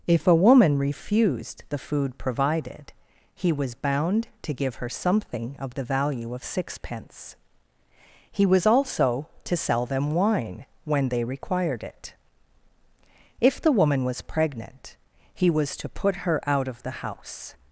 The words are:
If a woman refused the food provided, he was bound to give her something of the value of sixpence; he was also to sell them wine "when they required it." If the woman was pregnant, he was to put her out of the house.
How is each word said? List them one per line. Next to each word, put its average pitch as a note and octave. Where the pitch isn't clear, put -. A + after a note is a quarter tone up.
If E3+
a F3
woman F3+
refused C#3+
the C#3+
food C#3
provided, C#3
he F3+
was C3+
bound D#3
to D3
give C3
her A#2+
something C#3
of C3
the C3+
value C3
of B2+
sixpence; -
he G3+
was F#3
also D#3
to F3
sell B2
them C#3
wine D#3+
"when C#3+
they A#2+
required C#3
it." -
If C4
the D#4
woman D3
was B2+
pregnant, -
he F3+
was D3+
to -
put G3
her D#3+
out C#3
of A#2+
the B2+
house. -